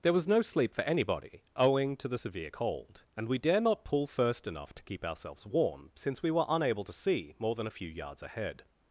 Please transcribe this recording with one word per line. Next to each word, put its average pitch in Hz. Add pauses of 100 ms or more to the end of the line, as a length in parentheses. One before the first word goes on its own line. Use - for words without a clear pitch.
There 170
was 175
no 214
sleep 147
for -
anybody 98 (120)
owing 135
to -
the 123
severe 87
cold, 82 (120)
and 110
we 123
dare 175
not 226
pull 143
first 120
enough 76
to -
keep -
ourselves 82
warm 101
since -
we 160
were 160
unable 127
to 98
see 113
more 113
than 110
a 107
few 87
yards 73
ahead. 76 (260)